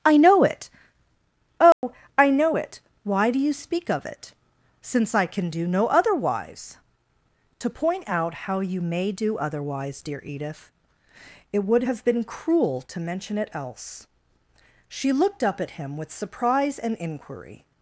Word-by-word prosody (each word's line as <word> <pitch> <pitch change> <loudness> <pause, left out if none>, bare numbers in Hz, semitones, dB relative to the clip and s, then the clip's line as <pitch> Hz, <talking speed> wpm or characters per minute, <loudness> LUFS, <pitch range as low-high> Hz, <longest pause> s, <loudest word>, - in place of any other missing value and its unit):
"I 310 -1 +8
know 365 +6 +9
it - - 0 0.9
oh! 330 -7 +8 0.3
I 280 0 +8
know 305 +3 +3
it; - - -5 0.2
why 205 +2 +2
do 255 - 0
you 290 +2 +2
speak 340 +5 -6
of - - -1
it, - - -12 0.5
since 235 -3 -1
I 200 -4 +4
can 175 0 -4
do 165 +1 -4
no 190 +6 +2
otherwise?" 370 +6 0 0.8
"To 240 - -2
point 340 +7 -2
out 170 -2 -1
how 190 +2 -4
you 185 -1 -4
may 175 +4 -2
do 215 +2 -2
otherwise, 145 -3 -6
dear 145 -3 -9
Edith. 150 +1 -10 0.8
It 205 - +1
would 230 +5 +2
have 250 -3 -3
been 235 -1 +2
cruel 230 - 0
to 175 - -11
mention 190 +5 -6
it 215 - -3
else." 130 -6 -10 0.8
She 270 - -2
looked 365 +2 +1
up 200 -3 0
at - - -5
him 145 -3 -10
with 155 0 -10
surprise 255 +7 -1
and 230 -1 -3
inquiry. 160 -4 -12
210 Hz, 160 wpm, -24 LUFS, 170-275 Hz, 0.9 s, know